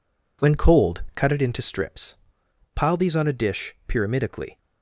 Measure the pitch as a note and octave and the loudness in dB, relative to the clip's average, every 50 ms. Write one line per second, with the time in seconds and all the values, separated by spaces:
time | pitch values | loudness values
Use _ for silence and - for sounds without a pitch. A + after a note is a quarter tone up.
0 | _ _ _ _ _ _ _ _ D3 D3 D3+ - - - E3+ D3 G2+ E2+ F2 - | _ _ _ _ _ _ _ _ 2 2 2 6 6 6 8 8 6 2 0 -4
1 | - - - - - C#3 D3 C#3+ C#3 A#2+ A#2+ - - - - - - - _ - | -8 -10 -4 -2 0 0 0 0 -2 -2 -2 -4 -6 -6 -4 -4 -6 -6 _ -14
2 | - - - _ _ _ _ _ _ _ _ _ _ _ _ - D3 D#3 F3 E3+ | -16 -16 -16 _ _ _ _ _ _ _ _ _ _ _ _ -2 0 0 0 0
3 | F#3 F3+ D#3 D#3+ D3+ D3+ C3+ A#2+ A#2 G2+ F#2+ - - - - _ _ - - A#2+ | -2 0 0 0 -2 -2 -2 -2 -2 -2 -2 -4 -10 -14 -16 _ _ -4 -2 -2
4 | G2+ G2+ A#2+ C3+ B2 - - - C2+ B1+ - _ _ _ _ _ | 0 0 -2 -2 -4 -4 -6 -10 -12 -12 -14 _ _ _ _ _